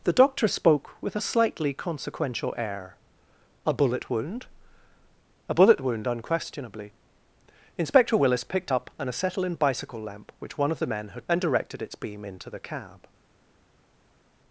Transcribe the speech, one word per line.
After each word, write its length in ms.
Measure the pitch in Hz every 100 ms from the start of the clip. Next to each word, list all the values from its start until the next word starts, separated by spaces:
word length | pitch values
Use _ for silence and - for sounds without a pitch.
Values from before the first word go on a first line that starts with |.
The 100 | -
doctor 340 | 170 277 - 220
spoke 460 | - 170 151 - -
with 160 | 202
a 60 | 208
slightly 540 | - 233 226 - 151
consequential 800 | 139 180 156 - - 139 120 131 -
air. 400 | 110 101 92 - _ _ _ _ _ _ -
"A 60 |
bullet 360 | 135 135 123 -
wound?" 380 | 117 143 233 - - - - - _ _ _ _ _ -
"A 60 |
bullet 260 | 156 196 -
wound 280 | 131 110 123
unquestionably." 840 | 117 - 165 - - 123 101 104 _ _ _ _ _ _ _ - -
Inspector 400 | 160 - - 214
Willis 260 | 139 123
picked 300 | - 190 -
up 200 | 127 - -
an 120 | 131
acetylene 460 | - 185 190 180
bicycle 460 | 170 143 127 - 113
lamp 300 | 107 101 98 _
which 180 | - -
one 140 | 143
of 80 | 160
the 80 | 135
men 220 | 107 104
had 180 | 110 -
and 120 | 175
directed 400 | 175 120 - -
its 140 | 110
beam 300 | - 113 104
into 260 | 101 92 -
the 80 | 101
cab. 480 | - 147 98 92 - _ _ _ _ _ _ _ _ _ _ _ _ _ _